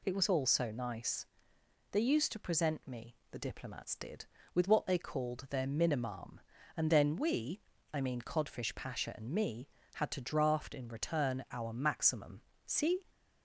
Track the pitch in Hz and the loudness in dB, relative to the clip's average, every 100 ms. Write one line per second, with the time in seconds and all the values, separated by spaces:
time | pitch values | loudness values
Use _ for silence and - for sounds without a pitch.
0 | - 196 185 170 131 - 120 110 123 117 | 0 0 2 2 2 0 0 -2 -2 -2
1 | - - - _ _ _ _ _ _ 202 | -4 -6 -10 _ _ _ _ _ _ 0
2 | 233 302 - - - 165 165 156 - 120 | 4 4 2 -4 -2 2 2 0 -6 -8
3 | 117 - _ 131 135 - 110 - - - | -10 -16 _ -6 -4 -4 -8 -8 -8 -8
4 | - - - - - - 180 214 - 180 | -8 -10 -16 -20 -2 0 6 4 6 0
5 | - 147 123 123 - 135 131 147 170 135 | 0 -2 -2 -4 -4 -2 0 4 4 4
6 | 120 90 - - - - - - 160 156 | 0 -4 -10 -16 -20 -20 -10 -2 6 6
7 | 147 165 320 143 117 190 _ _ _ 139 | 6 4 0 0 -2 -6 _ _ _ -2
8 | 135 123 - 160 147 - 113 - 135 120 | -2 -2 -2 -2 -2 -4 -6 -6 -8 -6
9 | - - 113 180 190 113 - _ _ - | -6 -6 -4 0 0 -2 -10 _ _ -4
10 | 147 - 120 151 151 151 - 143 120 113 | -4 -4 -2 2 4 2 -2 -10 -8 -6
11 | - 160 135 131 - 127 113 113 147 127 | -2 0 0 0 -4 -6 -4 0 0 2
12 | - 113 - - - _ - - 311 370 | 0 0 -10 -14 -16 _ -6 -2 0 0
13 | - _ _ _ | -4 _ _ _